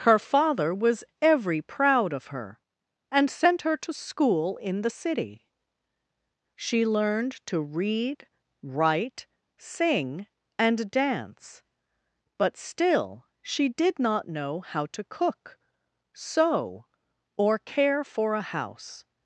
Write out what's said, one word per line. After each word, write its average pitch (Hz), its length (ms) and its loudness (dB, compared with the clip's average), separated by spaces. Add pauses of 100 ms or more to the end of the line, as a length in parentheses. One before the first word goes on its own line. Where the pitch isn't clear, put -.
Her 226 160 6
father 247 560 2
was 226 300 0 (180)
every 220 400 4
proud 269 500 2
of 135 160 -6
her, 113 320 -10 (520)
and 277 180 2
sent 349 320 2
her 311 160 0
to - 160 -8
school 190 640 0
in 196 240 -4
the 226 80 -2
city. 185 560 -6 (1080)
She 226 320 0
learned 214 460 0 (120)
to 165 160 -2
read, 214 640 -4 (380)
write, 156 640 -2 (320)
sing, 190 680 -2 (320)
and 226 320 2
dance, 208 720 -4 (800)
but - 180 0
still 143 680 0 (180)
she - 260 0
did 277 300 0
not 220 280 0
know 151 340 -4
how 151 260 -2
to - 160 -10
cook, - 560 -4 (560)
sew, 151 720 0 (520)
or 208 220 4
care 285 440 2
for 220 300 -2
a 214 80 -2
house. - 640 -8 (200)